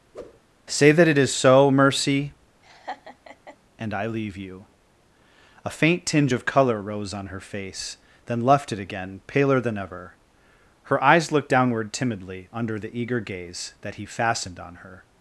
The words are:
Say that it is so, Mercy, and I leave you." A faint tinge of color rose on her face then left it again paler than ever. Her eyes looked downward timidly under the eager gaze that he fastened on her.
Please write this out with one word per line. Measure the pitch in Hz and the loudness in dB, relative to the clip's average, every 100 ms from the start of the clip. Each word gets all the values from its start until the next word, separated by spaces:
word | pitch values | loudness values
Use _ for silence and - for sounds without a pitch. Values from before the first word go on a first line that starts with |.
| _ - - _ _ _ - | _ -20 -20 _ _ _ -8
Say | - 147 | 4 6
that | 156 165 | 6 6
it | 143 | 6
is | 127 | 2
so, | - 135 131 139 | 4 6 6 6
Mercy, | 135 139 135 - 139 143 - _ _ _ - - 285 - 254 - - - - _ _ | 6 4 2 -2 -2 -4 -12 _ _ _ -18 -14 -14 -16 -20 -20 -20 -20 -20 _ _
and | 113 | -8
I | 101 110 | -6 -6
leave | 113 107 95 | -6 -8 -10
you." | 92 92 107 _ _ _ _ _ _ _ _ _ - | -14 -16 -20 _ _ _ _ _ _ _ _ _ -12
A | |
faint | - 156 180 - | 0 2 2 0
tinge | 151 143 | 0 2
of | 123 - | 0 2
color | 139 131 107 | 2 2 0
rose | 101 104 104 | -6 -8 -8
on | 101 95 | -10 -12
her | 95 | -14
face | - 104 95 - - - _ _ - | -12 -10 -10 -12 -12 -14 _ _ -8
then | 120 | -2
left | 120 139 - | 4 4 2
it | 104 | -8
again | 95 101 95 95 - | -8 -10 -10 -14 -2
paler | 139 139 131 | 0 2 2
than | 117 104 | 0 -6
ever. | 92 90 90 _ _ _ _ _ _ _ | -8 -12 -18 _ _ _ _ _ _ _
Her | - 135 | -4 2
eyes | 131 170 151 | 6 6 4
looked | 151 135 | -2 2
downward | 131 127 113 104 | 2 2 0 -4
timidly | - 127 101 92 92 92 | -4 -4 -4 -10 -14 -12
under | 117 113 107 | -8 -6 -6
the | 104 120 | -8 -8
eager | 113 123 | -4 -6
gaze | 101 92 87 87 - _ | -6 -10 -12 -14 -14 _
that | 104 101 | -14 -12
he | 104 | -12
fastened | - 117 117 95 87 | -2 0 0 -6 -12
on | 85 87 95 | -18 -18 -20
her. | 92 _ _ | -20 _ _